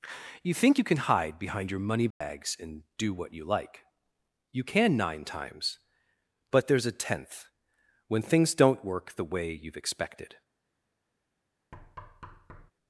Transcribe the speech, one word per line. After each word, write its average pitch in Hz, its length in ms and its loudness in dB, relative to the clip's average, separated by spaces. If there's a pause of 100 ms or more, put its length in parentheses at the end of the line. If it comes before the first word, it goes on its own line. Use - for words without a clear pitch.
(420)
You 175 100 0
think 262 260 6
you 247 60 4
can 170 140 2
hide 85 420 2
behind 95 320 -4
your 95 80 -4
money 110 280 2
bags 73 520 -6
and 78 240 -12 (140)
do 107 160 -2
what 87 200 -8
you 82 120 -12
like. 92 380 -4 (680)
you 127 120 -4
can 196 340 4
nine 80 260 -2
times, - 540 -8 (720)
but 131 180 4
there's 127 200 4
a 117 40 -2
tenth - 580 -8 (580)
when 110 160 0
things 165 320 2
don't 131 280 6
work 92 280 -6
the 82 200 -6
way 85 220 -2
you've 78 240 -12
expected. - 600 -8 (2500)